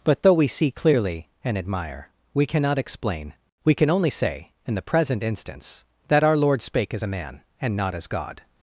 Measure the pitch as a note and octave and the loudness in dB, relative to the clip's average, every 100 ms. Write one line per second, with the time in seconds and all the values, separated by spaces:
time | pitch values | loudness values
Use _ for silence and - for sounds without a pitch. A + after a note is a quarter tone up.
0 | - C#3+ G3 E3+ C#3+ - D3 - D#3+ C3+ | 2 4 6 6 2 2 -2 2 2 2
1 | G2 E2 - _ C3 G2+ F2+ F#2+ D#2+ C#2 | 0 -6 -12 _ -6 -4 -4 -6 -6 -12
2 | - _ _ C#3 D3 D#3 C#3+ C#3 - - | -18 _ _ -2 0 0 0 -2 -4 -6
3 | A2 E2 D2+ - _ _ - D3+ D3 F#3 | -6 -6 -10 -16 _ _ 0 4 4 4
4 | E3 - G2 C#2+ - _ - G2+ - E3 | 0 0 -4 -4 -16 _ -6 -6 0 0
5 | E3 A2+ A2 A2 - D2 - - _ _ | 0 -2 -2 -4 -8 -10 -8 -10 _ _
6 | - D3 D3+ D3+ C#3+ C3+ - - G#2 G#2+ | 0 4 4 4 2 0 -2 -2 -2 -4
7 | G#2 F#2+ D2 C2+ _ _ B2+ G2+ F#2+ E2+ | -4 -6 -8 -14 _ _ -4 -2 -2 -4
8 | - F2 C#2+ - _ _ | -6 -6 -6 -12 _ _